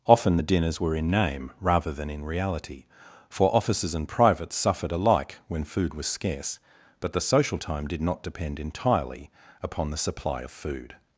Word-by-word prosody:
Often 115 -7 +8
the 85 - +2
dinners 80 -1 +1
were 80 -2 0
in 80 +2 -1
name 70 -11 +1
rather 85 -3 +2
than 75 +1 -7
in 75 0 -8
reality, 85 +2 -4 0.4
for 95 +2 +3
officers 105 -7 +2
and 80 -2 -4
privates - - +4
suffered - - +1
alike - - +3
when 80 -3 -4
food 80 +2 -2
was 75 -1 -5
scarce, - - -3 0.4
but - - -5
the - - 0
social - - +3
time 75 -2 -5
did 85 +1 -5
not 90 +2 -2
depend 75 -4 -7
entirely 75 - -1 0.3
upon 80 -3 -4
the 75 - -6
supply 65 - -3
of 65 - -12
food. 65 -5 -9
80 Hz, 175 wpm, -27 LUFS, 75-90 Hz, 0.4 s, Often